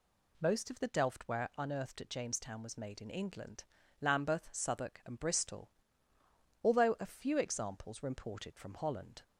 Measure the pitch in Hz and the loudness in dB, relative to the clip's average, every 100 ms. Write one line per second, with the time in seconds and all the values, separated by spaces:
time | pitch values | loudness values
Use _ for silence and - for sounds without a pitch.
0 | _ _ _ - 160 220 - 254 240 - | _ _ _ 0 2 2 0 -4 0 4
1 | 131 - - 117 120 - 143 139 131 - | 4 2 -2 0 0 -2 -2 -2 -2 -6
2 | 107 123 120 120 - 110 113 - 104 101 | -6 -4 -4 -4 -4 -8 -8 -6 -8 -8
3 | 107 175 196 - - 107 - _ _ _ | -6 -4 -4 -6 -10 -12 -18 _ _ _
4 | 143 143 143 160 - - - 120 123 - | 2 4 4 0 -2 -4 -2 0 -2 -8
5 | - 120 160 175 - 104 98 _ _ _ | -12 -4 0 0 0 -8 -14 _ _ _
6 | _ _ _ _ _ _ 220 233 233 - | _ _ _ _ _ _ 4 8 6 6
7 | 196 - 254 202 156 - 104 95 - 110 | -4 -4 2 2 2 0 -2 -4 -10 -6
8 | 135 131 117 98 - - 104 101 151 110 | -4 -4 -6 -8 -10 -12 -12 -4 -2 -2
9 | 87 - _ | -8 -16 _